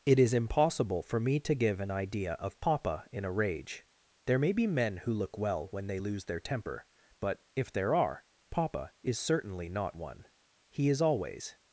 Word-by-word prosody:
It 135 -2 +7
is 130 -2 +8
impossible 115 - +3
for 115 - -1
me 130 +6 +3
to 155 - +2
give 115 -8 +2
an 100 0 -3
idea 95 -2 -2
of - - -6
papa - - 0
in 100 - -6
a 95 - -2
rage. 105 +1 -2 0.4
There 125 +1 +4
may 150 +7 +4
be 230 +3 +3
men 120 - +1
who 115 +6 -2
look 105 0 -3
well 105 -1 -1
when 100 0 -7
they 100 -1 -4
lose 100 0 -4
their - - -4
temper, - - -5 0.3
but, - - -2 0.2
if - - -1
there - - +2
are, - - +1 0.2
papa 165 -2 -2
is 125 -3 0
certainly 100 - -1
not 100 -2 -3
one. 80 -3 -11 0.4
He 145 0 +2
is 140 +2 +3
always 155 -4 0
110 Hz, 195 wpm, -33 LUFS, 95-140 Hz, 0.4 s, is